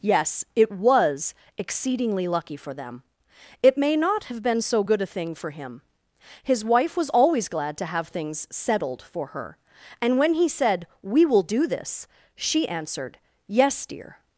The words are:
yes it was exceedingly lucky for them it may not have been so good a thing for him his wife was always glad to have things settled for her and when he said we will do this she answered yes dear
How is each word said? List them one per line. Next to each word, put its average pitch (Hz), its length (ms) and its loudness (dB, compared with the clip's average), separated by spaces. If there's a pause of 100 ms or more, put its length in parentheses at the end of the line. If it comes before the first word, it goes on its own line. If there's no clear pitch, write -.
yes 196 420 0 (120)
it 220 160 6
was 185 640 2 (240)
exceedingly 214 680 -4
lucky 165 300 -4
for 143 160 -10
them 127 300 -12 (580)
it 262 160 6
may 294 180 0
not 359 300 0
have 233 160 -10
been 233 200 0
so 220 220 0
good 202 200 0
a 196 40 0
thing 165 300 -6
for 156 160 -8
him 135 300 -12 (640)
his 240 200 0
wife 240 320 2
was 311 140 -2
always 247 400 4
glad 151 280 -4
to 180 80 -4
have 165 220 -4
things 156 420 -8
settled 160 520 -4
for 151 260 -8
her 110 300 -12 (440)
and 247 160 2
when 311 180 4
he 339 120 2
said 196 400 0 (160)
we 262 220 4
will 233 180 4
do 226 240 0
this - 400 -8 (280)
she - 320 -2
answered 156 520 -8 (280)
yes 254 380 0
dear - 340 -14 (180)